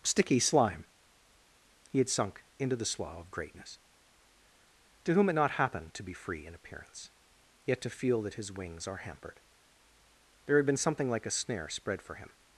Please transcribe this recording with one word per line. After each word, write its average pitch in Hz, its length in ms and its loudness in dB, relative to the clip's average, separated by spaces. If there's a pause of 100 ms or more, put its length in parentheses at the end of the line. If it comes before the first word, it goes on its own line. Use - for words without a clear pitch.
Sticky - 360 4
slime! 110 480 4 (1000)
He 135 100 2
had 127 100 4
sunk 101 340 -2 (140)
into 131 180 0
the 113 100 -4
slough 80 340 -4
of 87 120 -16
greatness. - 480 -10 (1200)
To 170 100 2
whom 196 160 8
it 185 40 4
not 151 220 4
happened 82 420 -2
to - 80 -10
be 95 100 -8
free 80 320 -8
in 85 100 -16
appearance, - 560 -16 (540)
yet 127 180 0
to 123 60 -4
feel 123 340 0
that 101 120 -6
his 98 180 -10
wings 87 340 -10
are 95 100 -8
hampered? - 440 -14 (1040)
There 143 120 4
had 143 100 6
been 139 100 4
something 151 320 0
like 113 180 0
a 101 40 -4
snare 87 380 -4
spread - 320 -6
for - 140 -14
him. - 160 -16 (260)